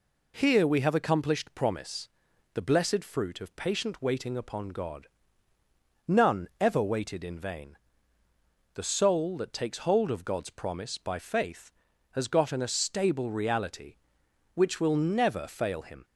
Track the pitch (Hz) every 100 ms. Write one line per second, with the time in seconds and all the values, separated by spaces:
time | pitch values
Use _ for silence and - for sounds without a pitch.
0 | _ _ _ - 277 233 156 147 139 156
1 | 156 156 143 151 - - 120 82 67 -
2 | - _ _ _ _ - 92 156 170 208
3 | - - 95 - 95 - 175 202 220 -
4 | 127 131 123 123 - 104 101 92 87 73
5 | - _ _ _ _ _ _ _ _ _
6 | - 202 214 101 87 _ 220 143 101 110
7 | 104 95 87 85 95 85 71 73 _ _
8 | _ _ _ _ _ _ _ - - -
9 | 202 170 165 175 110 - 120 - 170 214
10 | 202 104 92 92 - - 98 85 110 -
11 | - 90 - 226 90 82 - _ _ _
12 | _ - 123 160 147 131 123 - - 202
13 | 190 135 120 107 107 117 95 - 73 _
14 | _ _ _ _ _ - 185 - 160 151
15 | 160 214 233 107 73 - 110 85 - 71
16 | 64